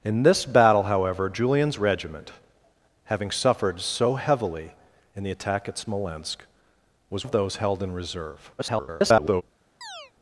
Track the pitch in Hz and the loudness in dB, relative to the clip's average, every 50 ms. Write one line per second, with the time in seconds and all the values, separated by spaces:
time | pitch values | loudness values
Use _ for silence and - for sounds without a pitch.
0 | _ 107 107 113 131 160 190 - - 139 127 127 117 110 107 104 98 101 104 95 | _ -2 -2 4 6 6 4 4 0 4 6 8 8 8 8 6 4 2 0 0
1 | 95 92 92 92 95 95 98 - 117 127 139 143 147 151 139 107 104 104 92 85 | 0 0 0 -2 -4 -4 -2 -2 0 2 2 2 2 0 -2 0 2 0 0 0
2 | - 82 78 76 - - - - _ _ _ _ _ _ _ _ _ _ _ _ | -4 -12 -12 -14 -16 -18 -20 -20 _ _ _ _ _ _ _ _ _ _ _ _
3 | _ - 107 95 101 98 - - - 131 113 - 107 95 90 87 - - - - | _ -6 -4 -4 -4 -6 -6 0 2 2 2 2 0 -2 -2 -4 -8 -8 -2 0
4 | 120 120 135 131 - 151 147 120 110 92 80 80 80 85 - _ _ _ _ _ | 0 0 0 -2 0 0 0 0 0 -6 -6 -8 -12 -14 -18 _ _ _ _ _
5 | _ _ _ 98 98 98 92 - - 104 98 101 - - - - - 113 104 101 | _ _ _ -8 -6 -6 -6 -4 -2 -2 -2 -2 -4 -8 -12 -10 -8 -6 -6 -6
6 | 101 87 80 80 78 - - - - _ _ _ _ _ _ _ _ _ _ _ | -6 -6 -8 -10 -10 -10 -12 -12 -14 _ _ _ _ _ _ _ _ _ _ _
7 | _ _ 101 98 - 127 117 107 98 95 - - 110 101 98 90 98 92 90 90 | _ _ -8 -8 -6 -2 0 0 0 0 -4 -2 -2 -2 -2 -2 -4 -6 -6 -8
8 | 90 85 - 90 80 78 71 - - - _ - - - 117 110 67 69 82 80 | -8 -8 -10 -10 -10 -10 -14 -16 -20 -20 _ -10 -6 -4 -4 -4 -4 -6 -4 -4
9 | 202 - - - 76 104 98 90 - _ _ _ _ _ _ _ 932 855 762 659 | 4 4 4 4 4 2 0 0 0 _ _ _ _ _ _ _ -16 -16 -14 -16
10 | 587 508 _ _ | -18 -20 _ _